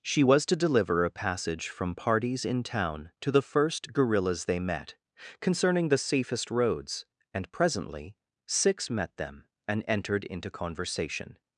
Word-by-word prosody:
She 150 - +3
was 140 +2 +7
to 185 - +3
deliver 105 - +3
a 85 - -1
passage 90 -5 -3
from 90 -2 -5
parties 120 +4 0
in 125 0 0
town 85 -9 -4
to 140 - -1
the 140 0 +6
first 150 +5 0
guerrillas 100 - +2
they 90 - 0
met, 90 -4 -5 0.5
concerning 180 -2 +3
the 140 - +6
safest 125 -4 -1
roads, 120 +1 0 0.3
and 95 -2 -5
presently 100 - -1 0.3
six 195 -1 +3
met 105 -9 -4
them, 70 -2 -9 0.2
and 105 +1 -1
entered 100 -1 0
into 90 -2 -8
conversation. 85 -2 -5
110 Hz, 150 wpm, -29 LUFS, 90-140 Hz, 0.5 s, was